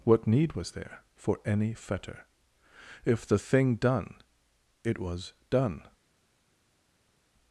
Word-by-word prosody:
What 115 Hz, -1 st, +6 dB
need 145 Hz, +9 st, +4 dB
was 85 Hz, -, -6 dB
there -, -, -13 dB
for -, -, -2 dB
any 105 Hz, +2 st, +1 dB
fetter? 105 Hz, -5 st, -8 dB, 0.8 s
If 115 Hz, -1 st, +2 dB
the 105 Hz, -, +4 dB
thing 130 Hz, +3 st, +4 dB
done, 125 Hz, +2 st, 0 dB, 0.6 s
it 115 Hz, 0 st, -1 dB
was 90 Hz, 0 st, -7 dB, 0.2 s
done. 125 Hz, -, +1 dB
115 Hz, 110 wpm, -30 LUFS, 100-125 Hz, 0.8 s, What